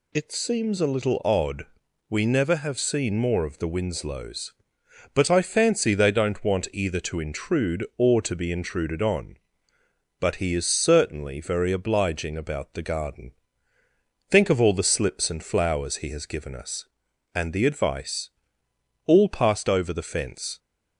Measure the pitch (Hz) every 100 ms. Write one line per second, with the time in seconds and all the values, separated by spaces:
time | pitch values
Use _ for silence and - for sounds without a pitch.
0 | _ 151 - - - 233 220 190 151 135
1 | 127 117 101 101 73 71 - _ _ _
2 | _ 110 110 131 139 165 151 131 - 147
3 | 127 104 123 104 76 - 85 87 90 82
4 | 76 65 58 58 - _ _ _ _ -
5 | - - 143 180 180 220 226 202 117 101
6 | 104 104 107 98 107 95 - 104 95 87
7 | - 85 76 76 - 170 98 87 - -
8 | 123 117 - 85 87 87 87 90 82 80
9 | 107 82 52 - _ _ _ _ _ _
10 | _ _ 87 - 92 85 - - - 165
11 | 117 73 71 69 - 87 90 95 110 107
12 | 92 78 80 80 78 69 67 - 82 80
13 | 76 - 62 _ _ _ _ _ _ _
14 | _ _ _ 196 196 131 113 95 - -
15 | 104 - - 80 - 101 85 76 69 -
16 | 73 73 - 78 71 64 - - - _
17 | _ _ _ 90 82 95 127 147 85 69
18 | - - - _ _ _ _ _ _ _
19 | - 175 208 - 113 104 - 95 85 82
20 | - 82 65 - - - _ _ _